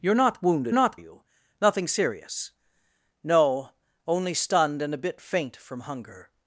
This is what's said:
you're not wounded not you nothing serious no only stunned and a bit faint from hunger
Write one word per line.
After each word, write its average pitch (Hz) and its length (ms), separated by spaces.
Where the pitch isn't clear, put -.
you're 190 140
not 254 260
wounded 147 340
not 247 260
you 82 280
nothing 196 260
serious - 640
no 143 480
only 180 280
stunned 147 480
and 147 120
a 147 40
bit 165 240
faint 151 340
from - 260
hunger 113 480